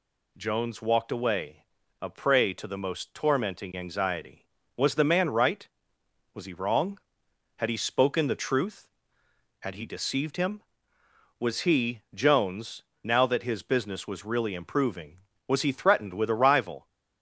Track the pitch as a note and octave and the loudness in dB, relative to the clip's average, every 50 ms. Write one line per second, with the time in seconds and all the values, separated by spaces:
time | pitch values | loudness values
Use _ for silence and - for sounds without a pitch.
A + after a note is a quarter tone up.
0 | _ _ _ _ _ _ _ - F#2+ A2 G#2+ A2+ A#2+ A#2+ A2 - A2+ A2 A2+ A#2 | _ _ _ _ _ _ _ -6 -4 -2 0 0 -2 -4 -6 -6 2 2 2 2
1 | A2+ - C3 A#2+ A#2+ A#2+ G#2+ F#2 D#2 D2 D2+ _ _ _ _ _ _ _ _ _ | 2 0 -4 -2 0 0 0 0 -2 -6 -12 _ _ _ _ _ _ _ _ _
2 | F#2+ F#2 - - - C#3 C#3 C3 A#2 G2+ F2+ - - G2 G2 G2 G2 F#2+ F2+ - | -10 -10 -10 -4 2 4 4 4 4 2 -2 -6 -8 -8 -6 -4 -4 -4 -4 -6
3 | - _ _ - - D3+ C#3+ C3 A2+ G2 F2+ - G2+ F#2 F2 F2+ F2+ F2 D#2+ G2+ | -10 _ _ -2 2 2 2 2 2 -2 -4 -6 -10 -8 -8 -8 -8 -6 -2 -2
4 | G2 F#2 F2+ E2 D2+ - - _ _ _ _ _ _ _ _ - C3 C#3+ - D3+ | 0 0 0 -4 -6 -12 -20 _ _ _ _ _ _ _ _ 0 0 2 2 2
5 | D3 D3 E3 F3+ F3+ D3+ A2 A2+ A#2+ D3 G#3 - - _ _ _ _ _ _ _ | 2 4 4 2 2 2 2 2 2 2 0 -4 -12 _ _ _ _ _ _ _
6 | _ _ _ _ _ _ _ G#2+ F2 F#2 F2 F2 F#2+ G2 A2 C3 E3+ G3+ G3+ - | _ _ _ _ _ _ _ -14 -12 -12 -8 -4 -2 2 2 2 0 -2 -6 -12
7 | _ _ _ _ _ _ _ _ _ _ _ - A#2+ A2+ A#2 G#2+ - - _ - | _ _ _ _ _ _ _ _ _ _ _ -6 -4 -4 -4 -4 -6 -4 _ 2
8 | C3 C#3+ - E3 D3+ C3 G#2+ - - - C#3 C3 E3+ G#3+ - - - _ _ _ | 2 4 4 0 0 0 -2 -4 -2 -2 0 -2 -2 -2 -8 -16 -20 _ _ _
9 | _ _ _ _ _ _ _ _ _ _ _ _ - G2 F2+ F#2+ A2+ - - - | _ _ _ _ _ _ _ _ _ _ _ _ -10 -10 -8 -8 -10 -10 -10 -8
10 | - - - C3+ D3 D#3 - - F3+ F#3+ G#3 G#3 _ _ _ _ _ _ _ _ | -8 -4 -4 -4 -4 -4 -4 -4 -4 -4 -4 -8 _ _ _ _ _ _ _ _
11 | _ _ _ _ _ _ _ _ A#2 A#2+ A2+ - - F3 D#3+ C3+ A#2+ A#2 A#2+ A2 | _ _ _ _ _ _ _ _ -2 -2 -2 0 0 2 2 2 2 -2 -4 -8
12 | _ _ - F#2+ A#2+ D3 D3 C3 G#2 F#2 F2+ G#2 A2+ - - - _ _ _ _ | _ _ -8 2 4 6 6 6 4 0 -4 -8 -10 -12 -14 -18 _ _ _ _
13 | - A2+ A#2 B2 C3 A#2+ B2 A#2+ G#2 B2 A2+ G2 - _ C3 B2+ G#2+ G#2 G2 F#2 | -2 2 4 4 4 4 2 -2 0 -2 -4 -4 -2 _ -2 0 0 -4 -8 -8
14 | - - G2 F2 G#2 G#2+ A#2 A#2+ A#2 G#2+ F#2+ F2 F2 - - C#3+ C#3 A#2+ F2 F2 | -6 -8 -10 -8 -6 -4 -2 -2 -2 -2 -4 -6 -10 -2 0 0 0 0 -2 -6
15 | D#2 D2 E2 F#2 _ _ _ _ _ - C3 C3+ - C#3+ C3 - - F#3+ G3+ - | -14 -14 -18 -20 _ _ _ _ _ -2 0 2 2 -2 -2 2 4 4 4 4
16 | G#2+ F#2+ F2+ G2 A2 G#2 A2+ A2+ B2+ C#3 C#3+ C#3 G#2 F#2 D2+ C2+ _ _ _ _ | 2 -6 -2 -2 0 0 2 4 6 6 6 4 0 -4 -12 -14 _ _ _ _
17 | _ _ _ _ | _ _ _ _